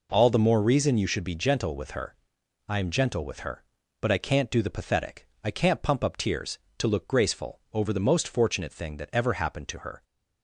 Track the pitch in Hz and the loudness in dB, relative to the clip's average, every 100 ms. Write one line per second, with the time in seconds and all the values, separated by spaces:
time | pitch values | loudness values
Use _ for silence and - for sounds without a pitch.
0 | _ 101 120 113 110 113 107 139 143 117 | _ 4 6 6 4 4 4 4 4 2
1 | 95 110 90 85 127 139 87 69 69 69 | 0 -2 -4 -2 0 0 -2 -4 -8 -8
2 | - _ _ _ _ _ - 104 92 104 | -10 _ _ _ _ _ -6 -2 -2 0
3 | 131 95 71 - - - _ _ _ _ | 0 -2 -6 -8 -10 -10 _ _ _ _
4 | 107 95 - 139 123 117 98 - - 98 | 0 0 2 0 2 0 0 -6 -2 -2
5 | - - _ _ 110 - 165 160 - 135 | -2 -14 _ _ -8 0 0 2 0 0
6 | 98 - 110 78 - - _ _ 110 101 | -2 -2 -4 -2 -6 -12 _ _ 0 0
7 | - 131 101 - 71 - _ 110 104 95 | 2 2 2 0 -10 -12 _ -4 -2 0
8 | 104 170 - - 113 - 78 - 82 76 | 2 2 0 0 0 0 -8 -8 -10 -8
9 | 73 117 123 98 80 82 69 80 - - | -4 -2 -2 -2 -4 -4 -12 -10 -12 -14
10 | _ _ _ _ | _ _ _ _